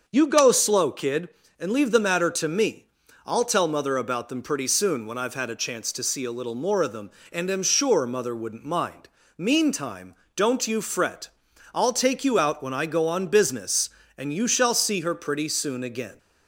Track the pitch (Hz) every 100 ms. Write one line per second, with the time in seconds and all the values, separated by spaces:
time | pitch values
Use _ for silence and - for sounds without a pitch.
0 | _ 233 311 302 269 - - 202 160 -
1 | 139 147 175 _ _ _ 170 254 269 220
2 | 196 180 170 170 156 175 196 - _ _
3 | _ - - 196 240 208 170 147 139 131
4 | 117 123 120 127 120 143 131 - 196 139
5 | 107 120 127 135 123 113 - 117 - -
6 | 120 147 123 120 120 117 170 208 139 107
7 | 104 - - 170 180 190 180 - 285 185
8 | 123 127 120 117 110 113 131 170 113 -
9 | - _ _ - 185 311 302 - 135 95
10 | 92 _ _ - 214 262 - 220 - 185
11 | 147 95 - _ _ _ - 160 233 -
12 | 254 269 269 214 147 151 131 131 160 160
13 | 160 180 185 208 185 123 92 - - -
14 | _ - 139 156 240 - 247 233 - 196
15 | 160 170 - 147 156 - 151 127 127 117
16 | 110 - _ _